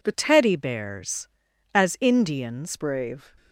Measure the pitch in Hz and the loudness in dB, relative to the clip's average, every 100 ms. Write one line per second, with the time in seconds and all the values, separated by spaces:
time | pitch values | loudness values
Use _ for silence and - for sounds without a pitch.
0 | - - - 302 240 170 135 117 104 101 | -4 -4 4 6 6 0 -4 -6 -8 -10
1 | - - - _ _ _ _ 202 185 - | -10 -10 -12 _ _ _ _ 2 2 2
2 | 254 247 185 139 120 120 160 - 147 135 | 2 2 0 -4 -6 -10 -10 -8 -6 -4
3 | 120 135 - _ _ | -6 -10 -16 _ _